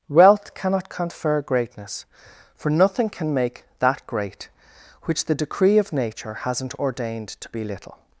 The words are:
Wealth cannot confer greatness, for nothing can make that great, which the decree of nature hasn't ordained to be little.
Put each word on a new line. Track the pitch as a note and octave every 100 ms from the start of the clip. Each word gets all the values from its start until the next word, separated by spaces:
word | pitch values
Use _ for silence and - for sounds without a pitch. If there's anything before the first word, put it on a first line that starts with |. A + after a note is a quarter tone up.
| _
Wealth | D3 F#3 G#3 -
cannot | - F#3+ F#3+ -
confer | - F3 - D#3 D3+
greatness, | C#3 B2+ A#2 - G2+ - - _ - - - _
for | D3+
nothing | D#3 G3 - A3
can | - D#3
make | C#3 B2 - _ _
that | B2+ B2+
great, | - A2+ G2+ - - _ _ - - -
which | - D#3+
the | -
decree | D3+ D#3 - F#3+ G#3
of | G3+
nature | D3 A#2 - A2
hasn't | A2 C3 B2 C3
ordained | - C#3 B2 A#2 A2+ G#2+
to | - -
be | A2+
little. | G#2+ G2 - - _ _